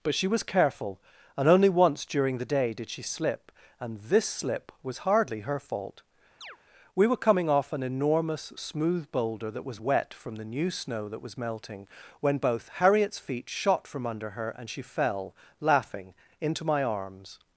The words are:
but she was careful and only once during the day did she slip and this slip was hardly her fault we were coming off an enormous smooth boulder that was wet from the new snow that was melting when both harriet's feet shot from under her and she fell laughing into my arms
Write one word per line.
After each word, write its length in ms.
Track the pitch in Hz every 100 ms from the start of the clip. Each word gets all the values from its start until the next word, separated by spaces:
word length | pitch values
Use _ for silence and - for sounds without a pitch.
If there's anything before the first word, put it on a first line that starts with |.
but 120 | 156
she 120 | 139 190
was 160 | 220
careful 560 | - 190 147 - 110 95 _ _ - -
and 100 | 139
only 220 | 185 196
once 360 | 180 180 143
during 320 | - 147 135 127
the 80 |
day 280 | 123 143 123
did 160 | 110 113
she 140 | -
slip 480 | 117 - 156 113 - _ - _
and 200 | 120 107
this 260 | 110 202
slip 460 | 214 - 131 110 - _
was 160 | 135 131
hardly 420 | 185 214 139 110
her 180 | 104 143
fault 420 | - 101 98 - _ _ _ _ - - _ _ _ -
we 100 | 220
were 120 | 247
coming 320 | - 185 165
off 240 | 143 -
an 100 | 139
enormous 680 | 127 131 147 156 165 151 - -
smooth 560 | - 151 160 175 147
boulder 400 | 135 113 110 110
that 140 | 113 135
was 160 | 107
wet 340 | 110 135 -
from 220 | - 127 110
the 80 |
new 260 | 110 123 180
snow 380 | - - 113 104
that 140 | 110
was 160 | 117 -
melting 500 | 117 110 - 101 98 - - -
when 180 | 143 143
both 320 | 135 117 - -
harriet's 420 | 185 208 202 -
feet 320 | - 123 -
shot 380 | - 202 185 -
from 180 | 143 120
under 240 | 110 107
her 200 | 101 113
and 200 | - 117
she 120 | -
fell 520 | - - 135 98 95 _ - _
laughing 540 | 151 147 - 101 95 _ _ _
into 240 | 156 156
my 200 | 160 147
arms 560 | 131 104 95 95 95 - _